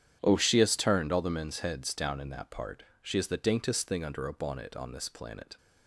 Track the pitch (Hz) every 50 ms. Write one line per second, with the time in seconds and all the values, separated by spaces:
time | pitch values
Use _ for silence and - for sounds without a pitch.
0 | _ _ _ _ - 101 98 90 - - - 117 110 104 - - - 110 101 92
1 | 80 76 87 90 85 90 85 80 78 78 - - - 87 80 67 65 - - -
2 | 80 71 71 69 71 69 65 64 - _ - - 60 50 - - - _ _ _
3 | _ - - 98 95 - 90 85 - 113 110 117 - - 117 - - - 95 87
4 | 80 76 71 - 65 73 73 _ 76 73 67 64 - - - 60 64 62 60 -
5 | - - _ - - 55 55 - - _ - _ _ _ _ _ _